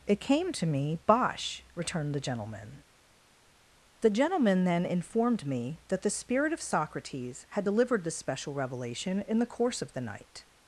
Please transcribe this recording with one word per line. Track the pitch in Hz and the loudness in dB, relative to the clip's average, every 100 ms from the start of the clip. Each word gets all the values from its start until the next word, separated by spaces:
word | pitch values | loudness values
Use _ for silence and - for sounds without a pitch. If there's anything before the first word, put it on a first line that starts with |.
| - | 2
"It | 202 | 0
came | - 285 359 | 4 2 2
to | - | 0
me, | 165 139 147 160 | 0 2 0 0
Bosh," | - 226 220 - - - - | 4 6 4 -2 -8 -8 -12
returned | - 165 175 147 | -8 -4 -2 -2
the | 143 | -2
gentleman. | 139 120 107 104 107 135 - _ _ _ _ _ _ _ _ - _ _ | -2 -4 -6 -10 -14 -18 -20 _ _ _ _ _ _ _ _ -20 _ _
The | 220 | 2
gentleman | 208 302 370 220 185 | 4 2 4 4 6
then | 180 175 | 4 2
informed | 165 175 - 226 240 226 | 2 0 0 0 2 2
me | 139 127 120 160 - | 0 -4 -4 -8 -4
that | 185 | -2
the | 202 | 0
spirit | - - 247 302 | -2 -2 0 0
of | 320 | -2
Socrates | - 175 151 147 - 139 123 - - | -2 0 0 -6 -8 -8 -8 -10 -6
had | - | -2
delivered | 196 208 247 233 | 0 2 2 2
this | 165 - | -2 -4
special | - 131 - | -4 -6 -4
revelation | 139 131 123 120 120 190 190 | -4 -4 -4 -6 -4 -2 -2
in | 196 226 | 0 0
the | 240 | 0
course | - 240 - | 0 -2 0
of | 139 | -6
the | 131 | -6
night. | 117 101 - - - _ | -6 -8 -14 -20 -20 _